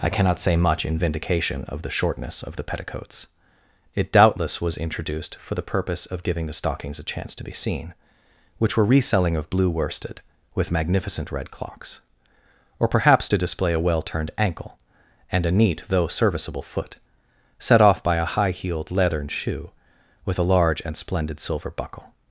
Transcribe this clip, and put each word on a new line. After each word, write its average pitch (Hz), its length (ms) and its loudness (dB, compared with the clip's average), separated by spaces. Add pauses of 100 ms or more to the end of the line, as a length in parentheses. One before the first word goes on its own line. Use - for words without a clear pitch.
I 69 60 0
cannot 92 300 2
say 87 180 4
much 82 260 2
in 80 140 -2
vindication 80 720 -2
of 80 140 -8
the - 80 -6
shortness - 520 -2
of - 140 -10
the - 80 -6
petticoats; - 640 -8 (680)
it - 180 -2
doubtless 104 480 6
was 85 160 -2
introduced 80 640 -6
for - 140 -6
the - 120 -6
purpose 90 380 -2
of 87 180 -8
giving 82 220 -2
the 76 80 -6
stockings 73 460 -4
a 76 40 -14
chance - 320 -6
to - 80 -10
be - 80 -10
seen, 87 420 -2 (640)
which 113 200 0
were 107 80 6
reselling 101 500 4
of 78 140 -4
blue 92 200 2
worsted, - 520 -4 (340)
with 90 160 0
magnificent 82 600 0
red 69 180 -6
clocks; - 500 -10 (800)
or 120 80 2
perhaps 131 400 4
to 101 140 2
display 87 340 0
a 82 60 2
well 82 240 2
turned 80 340 -4
ankle, - 400 -4 (540)
and 87 160 0
a 85 40 2
neat 95 380 4
though 90 180 2
serviceable 85 540 0
foot, - 360 -8 (600)
set 113 240 6
off 104 220 6
by 85 140 2
a 82 140 -2
high 101 200 2
heeled 85 400 -6
leathern 85 360 0
shoe, 78 440 -6 (560)
with 92 100 -2
a 87 120 2
large 85 360 4
and 80 100 -4
splendid 78 440 -4
silver - 320 -4
buckle. - 420 -10 (180)